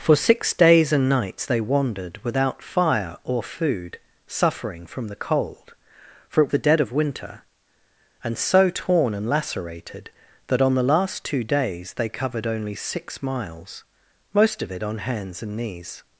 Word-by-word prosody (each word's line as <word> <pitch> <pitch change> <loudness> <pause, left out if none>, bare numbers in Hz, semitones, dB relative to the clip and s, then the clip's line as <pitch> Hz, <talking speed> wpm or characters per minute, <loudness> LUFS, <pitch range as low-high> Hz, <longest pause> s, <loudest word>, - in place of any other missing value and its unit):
For 155 - +7
six 230 +10 +3
days 165 -3 +7
and 140 -3 +3
nights, 130 -8 0
they 120 -4 0
wandered 110 -7 -2
without 135 +2 -1
fire 110 - 0
or 125 -2 -2
food, 115 - -4 0.3
suffering 85 0 -1
from 115 +4 -7
the 100 - -9
cold, - - -3 0.6
for 155 - +4
it 145 - +2
the 140 - +1
dead 155 +1 +4
of 125 -4 -1
winter, 145 -1 -3 0.8
and 115 -1 -4
so 190 0 +5
torn 170 - +1
and 100 +2 -5
lacerated 85 - -4 0.4
that 125 0 +2
on 130 0 +4
the 130 - +2
last 160 +9 +1
two 135 -5 -1
days 110 -8 -2
they 115 -2 -2
covered 120 -3 -4
only 110 -2 -3
six - - -6
miles, 100 -9 -6 0.5
most 215 +2 +4
of - - -5
it 95 +3 -7
on 105 +1 -4
hands 100 -5 -5
and 105 -1 -7
knees. 90 -7 -8
125 Hz, 165 wpm, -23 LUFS, 105-145 Hz, 0.8 s, For